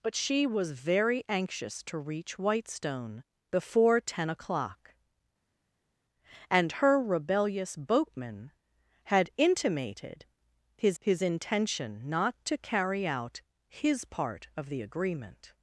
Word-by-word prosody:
But 225 - -2
she 280 0 +3
was 200 - -1
very 195 - +2
anxious 185 -3 -3
to 165 - -7
reach 155 +4 -8
Whitestone 145 - -3 0.3
before 230 +6 +5
ten 165 -8 -3
o'clock, 160 - -5 1.5
and 180 -4 +5
her 275 0 +6
rebellious 195 - 0
boatman 130 - -1 0.5
had 190 -3 +4
intimated 160 - +1 0.5
his 195 -6 +2
his 190 -4 +1
intention 165 - -1
not 165 +10 +1
to 305 -2 0
carry 195 -4 -1
out 120 -3 -4 0.3
his 295 -3 0
part 135 -10 -6
of 150 -2 -8
the 135 -4 -5
agreement. 155 - -6
185 Hz, 110 wpm, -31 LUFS, 145-220 Hz, 1.5 s, her